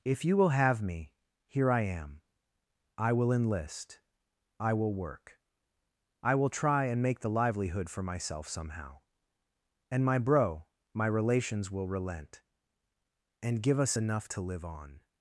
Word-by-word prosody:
If 135 +4 -1
you 185 +4 +4
will 195 -2 +7
have 130 -5 +4
me, 80 -7 -7 0.3
here 135 -2 +2
I 120 -2 +4
am: 80 -7 -7 0.7
I 115 +2 +2
will 120 +1 +3
enlist: 110 -10 -2 0.6
I 110 +1 +1
will 110 -1 0
work: 90 -8 -10 0.8
I 130 - +4
will 135 0 +3
try 145 -2 +2
and 120 -1 -1
make 125 -1 +1
the 110 - -3
livelihood 100 -6 0
for 95 - -7
myself 90 -4 -6
somehow, 75 -3 -10 0.9
and 130 +1 +2
my 130 0 +4
bro 120 - +3 0.3
my 110 0 0
relations 110 -2 +1
will 95 -1 -5
relent, 90 -5 -7 1.0
and 120 -1 -1
give 140 +4 +3
us 135 -4 +3
enough 110 -2 -2
to 100 - -5
live 90 -2 -7
on.' 75 -3 -13
110 Hz, 150 wpm, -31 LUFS, 90-125 Hz, 1.0 s, will